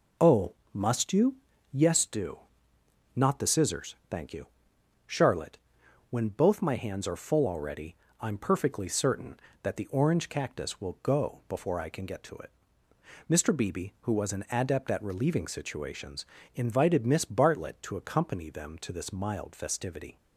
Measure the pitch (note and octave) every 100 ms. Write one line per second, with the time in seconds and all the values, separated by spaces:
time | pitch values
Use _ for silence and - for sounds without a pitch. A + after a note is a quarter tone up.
0 | _ _ E3 A#2 E2+ _ _ G#2 G#2 B2+
1 | - F#3+ B3+ C4+ _ _ _ C3+ D#3+ E3
2 | - A2 E2+ - _ _ _ _ _ _
3 | _ - C3+ - G2 - C3 D#2 - -
4 | _ F#2 D2 D#2 - _ _ _ _ _
5 | _ - D#3+ F2+ D2+ - _ _ _ _
6 | _ A#2+ A2 G2 E3+ G3+ D#3+ B2 G#2 G2
7 | F#2 E2+ - D#3 A#2+ F2 D2 D2+ D#2 _
8 | _ _ A2+ G2+ - F#3+ - - F2+ -
9 | C#3 - - - - _ - - G#2 C3+
10 | D3 E3+ - D3 C3+ - D2+ - F#2 -
11 | - C#3+ G#2 - _ F2+ G2+ F2 D#2+ -
12 | F#2+ E2 - - - _ _ _ _ _
13 | - - - E3 - D#3 G2+ F2 F#2+ _
14 | - G#2+ G2+ G2+ - A#2+ C3 C3+ - G2+
15 | G#2 F#2 C#3+ C#3+ D2+ - D2 D#2 C#2 C#2+
16 | C#2 C#2+ - - - - A#2+ A#2 E3 D#3+
17 | A#2 D#3 - G#2 D3+ B2 D2 - - F#2+
18 | - D#3 E3+ F#2+ D#2+ E2+ D2+ E2 - F2
19 | - F#2+ G#2 G2 - - D#2 - F#2+ E2+
20 | B1 - _